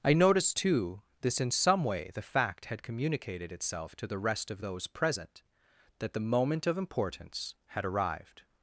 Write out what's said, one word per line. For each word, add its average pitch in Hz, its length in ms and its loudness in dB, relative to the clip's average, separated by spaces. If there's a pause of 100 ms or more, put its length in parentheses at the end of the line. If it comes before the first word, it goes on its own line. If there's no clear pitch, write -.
I 143 100 6
noticed, 185 440 6
too, 104 460 0 (200)
this 127 200 0
in 123 100 0
some 185 320 2
way 92 300 -2
the 110 80 -6
fact 117 440 -2
had 110 180 -8
communicated 113 680 -4
itself 85 460 -8
to 110 100 -8
the 101 120 -4
rest 110 320 -2
of 101 120 -8
those 92 260 -6
present 117 560 -2 (560)
that 110 140 -4
the 110 80 -2
moment 127 460 2
of 165 100 2
importance - 800 -4 (140)
had 104 160 -6
arrived. 92 580 -4 (200)